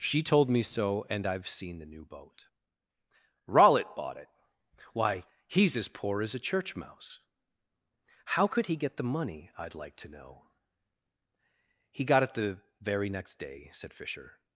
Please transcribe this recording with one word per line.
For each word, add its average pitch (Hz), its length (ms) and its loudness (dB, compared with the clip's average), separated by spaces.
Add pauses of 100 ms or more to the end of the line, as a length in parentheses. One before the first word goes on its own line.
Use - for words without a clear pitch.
She 156 200 0
told 147 260 6
me 123 140 4
so 104 480 -2
and 101 160 -2
I've 95 200 -4
seen 87 300 -8
the 78 80 -12
new 78 180 -16
boat." - 440 -18 (960)
"Rollitt 143 500 6
bought 67 220 -6
it! 71 120 -16 (640)
Why, 104 320 0 (220)
he's 180 300 4
as 110 120 -2
poor 101 340 -2
as 110 100 -4
a 127 60 -6
church - 360 -4
mouse. - 440 -12 (1040)
How 190 220 4
could 226 180 0
he 156 160 -2
get 143 160 -4
the 123 160 -2
money, 92 460 -6
I'd 82 160 -10
like 76 220 -12
to - 120 -14
know?" 65 380 -20 (1400)
"He - 120 -6
got 135 200 6
it 127 100 -4
the 101 300 -2 (180)
very 101 300 0
next 95 260 -8
day," 71 360 -12
said - 200 -14
Fisher - 480 -12 (140)